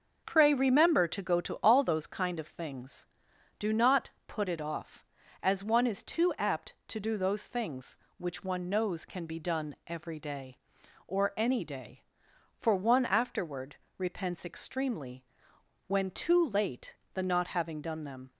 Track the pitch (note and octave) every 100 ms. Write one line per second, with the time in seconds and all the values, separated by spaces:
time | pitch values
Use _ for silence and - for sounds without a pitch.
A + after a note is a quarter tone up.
0 | _ _ - D#4+ D4 C4+ C4+ C4 E4+ B3+
1 | E3+ - F3+ F3 - - G#3 C4 A#3 D#3+
2 | - - F3+ E3+ D3 - D#3+ C3+ B2+ -
3 | - _ _ _ _ _ G#3+ A3 A#3+ C4+
4 | - _ - - F#3+ E3 D3+ C#3 - -
5 | _ _ - - F#3 G3 G3+ A#3 B3 G3+
6 | - - F4 - G#3 D#3+ - - - A3
7 | G#3 G#3+ F#3 G#3 - B3 G3+ C3 - -
8 | _ _ F3 - F#3 F3+ F3+ G#3 A3 E3
9 | - F#3 E3 E3 E3 D#3+ D3+ - - E3+
10 | - D#3+ D3 C#3+ C3 - _ _ - -
11 | - F#3+ G3 - A#3 B3+ D#3+ C3+ A#2 -
12 | _ _ _ _ _ _ A#3 F#3+ G#3 B3+
13 | B3 G#3 B3 - E3 C3+ C3+ - _ -
14 | F3+ - F#3 F3 F3 - - C4 C4+ G3
15 | C3 B2+ _ _ _ _ _ _ _ G3
16 | F#3+ - - F4 D4+ G3 G3 A#2+ - -
17 | _ F#3 F#3 F3+ F3+ F#3 E3 D#3 D#3+ D#3+
18 | D3 C3 C3